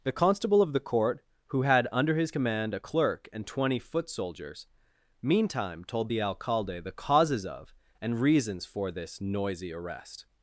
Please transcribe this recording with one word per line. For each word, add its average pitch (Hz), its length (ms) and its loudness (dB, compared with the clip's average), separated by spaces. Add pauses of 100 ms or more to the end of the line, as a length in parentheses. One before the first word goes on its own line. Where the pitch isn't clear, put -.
The 131 80 0
constable 202 520 4
of 156 100 0
the 135 60 2
court, 117 440 2 (240)
who 135 140 0
had 127 300 4
under 151 240 2
his 160 160 0
command 110 440 0
a 98 60 -4
clerk 123 560 0
and 107 140 -8
twenty 131 320 0
foot 165 320 -4
soldiers, 87 560 -8 (560)
meantime 120 640 0
told 113 240 -2
the 113 120 -2
Alcalde 98 640 -2
the 95 100 -8
causes 143 540 2
of 69 260 -12 (300)
and 117 180 -2
reasons 123 460 2
for 98 240 -4
this 85 320 -10
noisy 98 500 -4
arrest. 85 540 -12 (160)